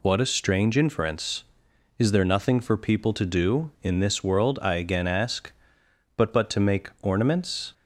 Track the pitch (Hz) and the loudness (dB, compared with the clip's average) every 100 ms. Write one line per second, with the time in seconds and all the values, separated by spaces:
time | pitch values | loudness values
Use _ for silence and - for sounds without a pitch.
0 | 98 98 127 - - 95 110 123 151 - | 2 2 0 0 0 2 2 2 0 -2
1 | 80 78 - - - _ _ _ _ - | -4 -4 -8 -8 -12 _ _ _ _ -2
2 | 113 101 92 98 - 123 - 107 - 107 | 2 4 4 2 2 0 0 -2 0 0
3 | 113 104 95 90 90 131 160 _ 95 90 | 0 -2 -2 0 2 0 -4 _ -2 0
4 | 101 - 95 95 120 139 95 87 87 90 | 0 0 0 2 0 0 -2 -2 -2 -2
5 | 90 92 123 - - _ _ _ _ _ | 0 -2 -2 -6 -12 _ _ _ _ _
6 | _ - 113 120 107 - 101 98 - _ | _ 0 2 2 0 0 0 0 -4 _
7 | 101 95 123 175 175 - - _ | -2 0 0 0 -4 -10 -10 _